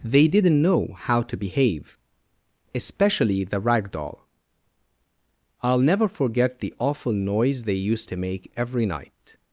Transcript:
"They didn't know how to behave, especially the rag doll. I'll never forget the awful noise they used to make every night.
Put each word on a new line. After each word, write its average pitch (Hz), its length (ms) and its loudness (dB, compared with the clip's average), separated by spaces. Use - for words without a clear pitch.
"They 143 240 4
didn't 165 340 4
know 147 360 0
how 120 260 0
to - 140 -8
behave, 98 600 -2
especially 110 720 0
the 101 160 -4
rag 107 320 0
doll. 76 340 -10
I'll 127 180 2
never 190 280 2
forget 123 520 -2
the - 200 -6
awful 127 340 -2
noise 110 520 -2
they 107 80 0
used 101 360 -2
to 92 80 -6
make 92 380 -6
every 120 300 -2
night. - 500 -8